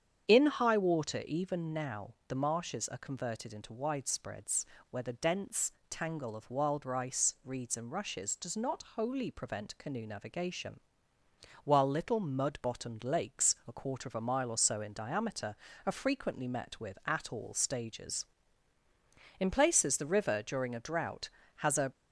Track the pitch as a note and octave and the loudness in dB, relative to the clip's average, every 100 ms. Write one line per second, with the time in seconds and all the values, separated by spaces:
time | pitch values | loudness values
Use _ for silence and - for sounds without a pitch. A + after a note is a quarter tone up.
0 | _ _ - A3+ D4 - A#3+ G#3+ F#3 E3 | _ _ 10 10 10 6 4 6 6 4
1 | D3+ A2+ - D#3+ F#3+ F3 E3 D#3 D3 G#2 | 2 -4 -2 -2 -2 -2 -2 -4 -4 -6
2 | G2+ - _ C3 C#3+ E3 E3 B2 - B2 | -10 -16 _ 0 2 0 -2 -6 -6 -8
3 | - C3 A#2+ A2 A2+ G#2+ - A2+ D3 C#3+ | -8 -4 -4 -4 -8 -12 -12 -6 -4 -2
4 | - - G#2 G#2 - - - - - B2+ | -2 -4 -6 -10 -4 -4 -4 -18 -8 -6
5 | B2 B2 E3 F#3+ G3 - - _ _ - | -6 0 0 0 -2 -4 -4 _ _ -6
6 | D#3+ D#3+ B2 G#2+ - B2+ D3 D3 C3+ B2+ | -4 -4 -6 -8 -6 0 2 0 -2 -2
7 | B2+ - - - C3+ C3 A#2+ A#2 A#2 E3+ | -2 0 0 0 -8 -6 -4 -6 -4 -6
8 | G3+ - F#2+ - F3 G#3+ B3 E4+ - - | -6 -6 -6 -6 -4 -2 -2 -4 -8 -2
9 | A3+ C4+ G3+ - - - - - - B2+ | -2 0 -4 -4 -6 -6 -8 -10 -6 -6
10 | A2 G2+ A2+ F3 F3+ - - G#2+ _ _ | -6 -8 -8 -4 -4 -4 -10 -12 _ _
11 | _ _ _ _ - - C#3 C#3+ C3+ C#3+ | _ _ _ _ -20 -10 6 8 8 2
12 | - A3+ E3+ C3 C#3+ C#3+ B2 A#2+ B2+ A2 | 2 0 2 2 0 0 -4 -2 -8 -6
13 | A#2+ D#3+ A2 - - - - - C#3 C3 | 0 0 0 2 2 2 -6 -8 -6 -6
14 | B2+ A2+ A#2 C3 B2 A2+ - A2 G#2 G#2+ | -4 -4 0 0 0 2 2 2 -4 -8
15 | A2 F3+ A3+ - G#2+ - - - - - | -4 -2 -2 -4 -6 -8 -18 -6 -4 -2
16 | C4+ C#4 - A2+ B2+ B2 - - G#2+ G2 | -2 -2 -4 -4 -4 -4 -6 -8 -10 -6
17 | - D#3 - - G#2 G#2 - B2+ A#2 - | -4 -4 -4 -8 -6 -2 -2 -2 -6 -10
18 | - - - _ _ _ _ _ _ _ | -6 -6 -6 _ _ _ _ _ _ _
19 | _ - - - F#3+ A#3+ D#4 - C#3+ - | _ -20 -20 -2 0 4 6 6 2 -2
20 | C#3+ G3+ F#3+ G#2+ G#2+ C#3 B2+ A#2 C3+ E3 | 2 2 2 0 0 -2 -2 -4 -2 -2
21 | A#2+ - - - - - D3+ C#3+ C3+ - | -2 -6 -10 -12 -20 0 2 4 0 -4
22 | _ | _